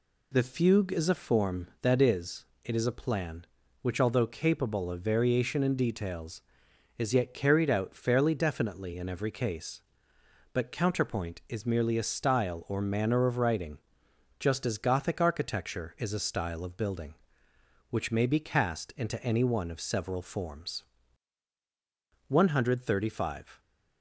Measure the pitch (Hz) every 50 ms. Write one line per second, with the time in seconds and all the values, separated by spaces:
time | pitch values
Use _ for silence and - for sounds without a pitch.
0 | _ _ _ _ _ _ 131 131 123 - - - 165 185 190 202 196 185 185 165
1 | 156 175 180 - - - 120 110 101 95 90 90 87 - - _ - 127 127 131
2 | 139 123 101 87 87 - - - - _ _ _ _ - 113 113 113 123 120 -
3 | - 123 113 98 90 82 80 85 87 _ _ _ _ _ _ _ - 123 120 -
4 | 131 123 117 127 117 113 - - - 160 160 - 139 113 104 101 90 90 90 90
5 | 90 110 107 113 123 123 120 123 123 - - 147 135 135 135 127 127 117 110 -
6 | 107 95 90 85 80 80 - - _ _ _ _ _ _ _ _ _ _ _ -
7 | 117 104 120 127 120 - - - - 139 151 160 165 143 117 98 95 - - -
8 | - 123 120 131 143 160 160 131 170 156 - - 123 104 87 92 95 90 85 90
9 | 90 92 92 85 104 110 - - 127 107 85 80 - - - - _ _ _ _
10 | _ _ _ _ _ _ _ _ _ _ _ 127 123 127 - - 170 185 175 -
11 | 147 - - 104 87 85 82 - - - 117 107 - 120 117 117 117 117 113 113
12 | 110 - - - - 139 131 123 104 90 85 85 - - 98 98 101 101 101 104
13 | 107 110 120 123 127 127 120 123 120 117 117 98 85 76 73 - _ _ _ _
14 | _ _ _ _ _ _ _ _ - 143 131 127 - 123 107 - - 123 127 139
15 | - - 156 - 170 170 165 - - - - 98 90 - - 95 82 80 - -
16 | 120 98 104 104 - - - 95 85 85 85 82 90 90 90 - 110 101 95 85
17 | 80 73 78 _ _ _ _ _ _ _ _ _ _ _ _ _ _ _ - 113
18 | - - 117 110 120 123 143 156 151 - - 151 113 87 80 - - - - -
19 | 123 104 - 113 - 123 110 117 127 123 120 107 87 82 82 - - - - 101
20 | 85 - 92 92 85 - - 107 90 80 73 73 85 - - - _ _ _ _
21 | _ _ _ _ _ _ _ _ _ _ _ _ _ _ _ _ _ _ _ _
22 | _ _ _ _ _ _ 135 160 190 180 147 139 120 120 123 123 127 - 104 98
23 | 104 110 - - 95 78 71 71 - - - _ _ _ _ _ _ _ _ _